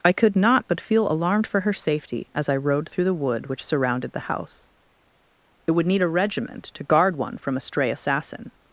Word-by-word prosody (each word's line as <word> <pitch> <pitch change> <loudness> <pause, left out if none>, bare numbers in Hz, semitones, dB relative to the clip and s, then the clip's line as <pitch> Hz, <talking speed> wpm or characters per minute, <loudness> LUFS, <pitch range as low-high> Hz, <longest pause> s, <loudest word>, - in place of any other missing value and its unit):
I 175 +1 +7
could 215 +1 +3
not 230 +7 +5
but - - -1
feel 220 -4 +2
alarmed 175 +7 +1
for 200 - 0
her 210 +1 +1
safety 150 - -4
as 150 -1 -3
I 140 - +3
rode 145 +3 0
through 180 - -1
the 185 +1 +2
wood 135 -5 -3
which 135 -1 -5
surrounded 125 -4 -1
the - - -6
house. - - -7 1.0
It 165 - +4
would 170 0 +2
need 190 +1 +3
a 180 - +3
regiment 210 +8 -2
to - - -10
guard 160 +4 +4
one 130 - -5
from 135 -1 -3
a - - -5
stray - - -1
assassin. - - -3
170 Hz, 215 wpm, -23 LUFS, 140-200 Hz, 1.0 s, I